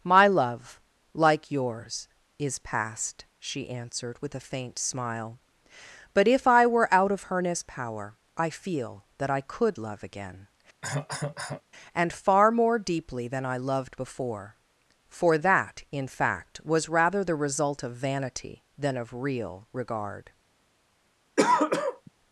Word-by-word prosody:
"My 185 +2 +10
love, 125 - +1 0.3
like 155 -1 +4
yours, 115 -5 -4 0.3
is 140 -3 -2
past," 110 0 -4
she - - -7
answered, 120 0 -8
with 145 0 -8
a 135 -1 -11
faint 130 -3 -7
smile; 115 -3 -4 0.8
"but 200 +1 +7
if 265 +2 +5
I 240 -1 +9
were 235 -1 +4
out 190 +1 +6
of 200 - -3
Herne's 180 -2 -2
power 110 -4 -9 0.2
I 165 0 +1
feel 120 - -7
that 140 0 -3
I 135 0 0
could 220 - -1
love 105 -2 -10
again, 100 -1 -14 1.5
and 170 0 +2
far 200 +4 +6
more 235 0 +3
deeply 160 - -5
than 130 0 -4
I 130 0 -2
loved 135 +1 -4
before 120 -6 -8 0.5
for 170 -2 +3
that, 185 +4 +3
in 135 -3 -5
fact, - - -3
was 160 0 +1
rather 170 +5 +3
the 170 -2 0
result 145 0 -1
of 120 -3 -7
vanity 135 0 -6
than 140 -2 -2
of 120 +1 -8
real 120 - -6
regard." 110 -5 -7
135 Hz, 130 wpm, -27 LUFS, 120-170 Hz, 1.5 s, My